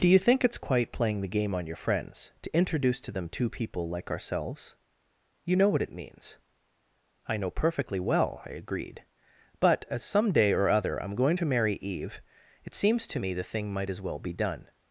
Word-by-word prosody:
Do 180 - +6
you 185 +2 +10
think 245 +8 +4
it's 245 -1 +3
quite 125 -3 +1
playing 110 -4 0
the 95 - -3
game 105 +1 -1
on 90 -2 -3
your 80 - -6
friends - - -3
to - - -3
introduce 145 -8 +2
to - - -7
them 95 -4 -5
two 120 +4 -1
people 90 -7 -4
like 85 +1 -6
ourselves? - - -4 0.7
You 180 - +2
know 195 +2 +6
what - - +2
it - - -8
means." - - -10 0.9
"I 110 - 0
know 95 -3 -3
perfectly 140 - -1
well," 90 - +1
I - - -12
agreed; - - -7 0.5
"but, - - +4
as 120 0 -2
some 210 +1 +3
day 105 - +5
or 100 - +3
other 105 -3 +2
I'm 100 - -5
going 135 - +3
to 180 -1 -1
marry 115 -8 +2
Eve, 95 -2 -6 0.4
it - - -10
seems 225 +3 +3
to - - -2
me 95 -1 -2
the 90 0 -3
thing 105 -1 -4
might 95 0 -3
as 95 0 -5
well 75 - -4
be 85 0 -6
done." 95 -5 -3
110 Hz, 210 wpm, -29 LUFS, -, 0.9 s, you